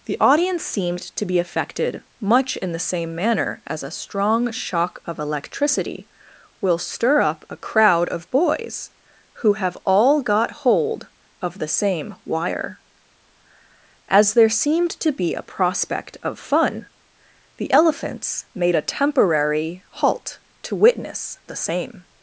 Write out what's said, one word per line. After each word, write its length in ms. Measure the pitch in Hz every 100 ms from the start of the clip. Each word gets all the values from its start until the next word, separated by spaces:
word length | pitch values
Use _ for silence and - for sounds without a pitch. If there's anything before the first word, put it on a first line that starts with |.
The 120 | - 185
audience 440 | 220 302 370 359
seemed 360 | - - 175 180
to 260 | - -
be 120 | 180 180
affected 640 | 175 165 147 - 147 - _ _
much 380 | 202 247 269 -
in 140 | 185
the 80 | 165
same 340 | - 175 165
manner 480 | 165 208 196 127 110 -
as 160 | 156
a 80 | 147
strong 600 | - - 196 202 226 240
shock 500 | 226 - 175 175 -
of 140 | - 156
electricity 880 | 151 151 - - 285 - - - - _ - - _ _
will 200 | 190 170
stir 420 | - - 233 294
up 240 | 165 165 -
a 80 | 165
crowd 520 | - 214 214 170 170
of 220 | 165 -
boys 600 | 269 339 - - - - _ _ _ _ -
who 120 | 220
have 220 | 202 185 175
all 380 | - 190 247 294
got 400 | 254 208 233 -
hold 460 | 254 190 143 - - _ _ _
of 180 | 175 208
the 100 | 151
same 460 | - 202 170 139 -
wire. 560 | - 160 175 - - 196 _ _ _ _ _ _ _ _ _ _ _ _ _
As 280 | 190 208
there 140 | 240 220
seemed 420 | 220 294 320 349
to 220 | - 320
be 220 | 262 175
a 80 | -
prospect 760 | - - 180 190 - - - -
of 160 | 160 110
fun, 480 | - 285 254 104 - _ _ _ _ _ _ _
the 140 | -
Elephants 720 | 277 339 294 - - - - -
made 220 | 180 175 170
a 40 |
temporary 1000 | - - 285 294 190 156 151 151 160 185 _
halt 480 | - 226 - - - _ _
to 140 | - 185
witness 600 | 214 - - - - - -
the 100 | 143
same. 480 | - 175 156 180 - _